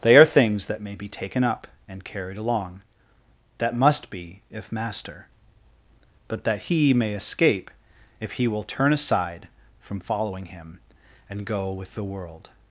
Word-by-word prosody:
They 115 - +8
are 155 - +14
things 110 -10 +4
that 105 0 -6
may 100 -1 -8
be 100 0 -10
taken 100 +5 -3
up 120 - -1 0.2
and 95 0 -13
carried 95 0 -8
along; 105 -5 -3 0.8
that 120 +1 -1
must 145 +4 +4
be, 90 +1 -12
if 110 - -12
Master; 115 -1 -7 1.0
but - - -6
that - - -1
he 155 -5 +4
may 115 -5 +2
escape 105 - +2 0.5
if - - -7
he 125 - +1
will 105 -2 -2
turn 140 +7 +2
aside 90 - 0 0.3
from 100 - -9
following 95 0 -4
him 85 0 -16 0.5
and 100 +1 -8
go 100 -3 -3
with 95 0 -10
the 105 - -6
world. 90 -5 -11
105 Hz, 160 wpm, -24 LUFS, 95-115 Hz, 1.0 s, are